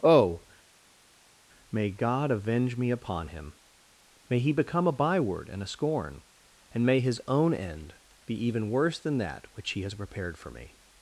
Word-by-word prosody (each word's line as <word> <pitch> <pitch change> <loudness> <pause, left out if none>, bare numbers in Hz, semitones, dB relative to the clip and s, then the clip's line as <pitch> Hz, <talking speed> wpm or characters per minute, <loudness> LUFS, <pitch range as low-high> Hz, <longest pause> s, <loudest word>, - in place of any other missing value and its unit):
Oh! 90 - +8 1.3
may 105 -2 -1
God 125 +7 +1
avenge 120 +3 +1
me 125 0 0
upon 95 -9 -3
him! 75 -2 -14 0.7
May 125 -1 +2
he 145 +5 +3
become 170 +3 +2
a - - +5
byword 145 - +1
and 95 +2 -9
a 95 - -7
scorn, 145 - -3 0.5
and 120 +1 0
may 130 +1 +6
his 125 -2 0
own 155 +5 +4
end 80 - -8 0.3
be 115 - -4
even 115 -2 -1
worse 160 +6 +2
than 150 -4 -1
that 85 - -5
which - - -5
he 100 - -4
has 100 +1 -6
prepared 95 -4 -8
for - - -14
me. - - -17
120 Hz, 170 wpm, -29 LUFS, 95-140 Hz, 1.3 s, Oh